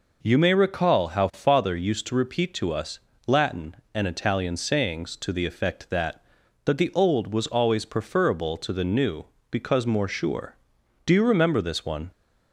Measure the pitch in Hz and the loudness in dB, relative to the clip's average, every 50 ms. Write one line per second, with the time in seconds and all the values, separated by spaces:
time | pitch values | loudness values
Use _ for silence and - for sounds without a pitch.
0 | _ _ _ _ - 107 120 143 170 175 185 196 196 190 - - 180 180 147 104 | _ _ _ _ 0 2 4 4 4 4 4 4 2 0 0 0 2 4 4 4
1 | 87 80 85 101 98 95 - - - 139 143 135 104 98 87 85 87 101 110 - | 2 0 0 0 0 0 -2 0 2 4 4 4 2 0 -2 -2 -2 -2 -2 -2
2 | - - 123 127 123 127 - - 180 180 - - 104 87 78 76 78 - - - | -4 -2 -2 -2 -2 0 -2 -2 -2 -2 -2 -4 -4 -2 -2 -4 -6 -8 -12 -16
3 | _ _ _ _ _ - 127 147 151 131 - 87 80 78 - - _ _ - 107 | _ _ _ _ _ 2 2 2 2 0 -2 -8 -10 -12 -14 -18 _ _ -4 -2
4 | 101 90 85 - - 107 98 95 92 87 87 85 - - 143 147 131 92 80 80 | -2 -2 -4 -2 -2 0 0 0 0 -2 -4 -4 -2 -2 0 0 0 -2 -2 -6
5 | 85 - - _ - - 90 90 87 82 - - 98 90 - _ - _ 95 87 | -8 -10 -12 _ -6 -4 -2 -2 -2 -2 -2 -2 -4 -4 -4 _ -10 _ -2 -2
6 | 82 78 - _ _ _ _ _ _ _ _ _ _ - 147 135 180 - - 170 | -2 -4 -6 _ _ _ _ _ _ _ _ _ _ -2 0 0 0 0 2 2
7 | 190 185 156 117 104 101 104 110 110 - - 120 120 117 113 110 107 - - 110 | 2 2 2 0 -2 -2 -4 -4 -4 -2 0 2 2 2 2 0 -2 -4 -6 -6
8 | 104 - - 180 185 151 98 82 85 80 80 - - - 92 92 90 90 98 131 | -6 -2 -2 0 0 0 0 -2 -4 -6 -6 -6 -6 -6 -2 -2 0 0 2 0
9 | 139 107 80 - - _ _ _ _ _ - 120 - - 143 131 113 120 110 104 | 0 0 -2 -6 -12 _ _ _ _ _ -6 -6 -2 0 0 0 2 0 0 0
10 | 101 95 - - - 160 62 58 - - _ _ _ _ _ _ _ _ _ _ | 0 -2 -4 -4 -4 -2 -4 -4 -8 -12 _ _ _ _ _ _ _ _ _ _
11 | _ - 175 196 220 247 233 175 160 170 156 113 85 85 78 - - 80 78 76 | _ 2 4 4 4 4 4 4 4 4 2 0 0 -2 -4 -4 -6 -6 -6 -6
12 | 82 92 _ _ _ _ _ _ _ _ | -8 -10 _ _ _ _ _ _ _ _